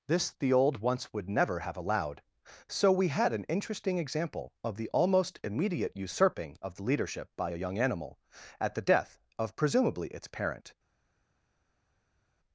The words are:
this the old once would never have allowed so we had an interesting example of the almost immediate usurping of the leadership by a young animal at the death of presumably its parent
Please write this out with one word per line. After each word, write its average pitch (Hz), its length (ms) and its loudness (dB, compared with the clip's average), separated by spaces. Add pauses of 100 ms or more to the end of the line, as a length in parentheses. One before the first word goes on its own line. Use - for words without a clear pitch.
this 175 240 2
the 131 200 0
old 131 280 4
once 120 340 -2
would 95 160 -4
never 104 300 2
have 87 180 -6
allowed 87 460 -2 (440)
so - 240 4
we 185 180 4
had 160 240 0
an 104 100 -2
interesting - 560 -2
example 147 640 -4
of 107 160 -4
the 113 160 -4
almost 185 500 2
immediate 131 500 -2
usurping 95 680 0
of 95 140 -8
the 98 80 -10
leadership 110 500 -2
by 87 160 -2
a 87 80 -4
young 92 220 -4
animal 98 400 -2 (420)
at 107 140 0
the 110 80 -4
death 107 360 2 (200)
of 110 180 -4
presumably 143 520 2
its - 200 -12
parent 76 460 -6 (1800)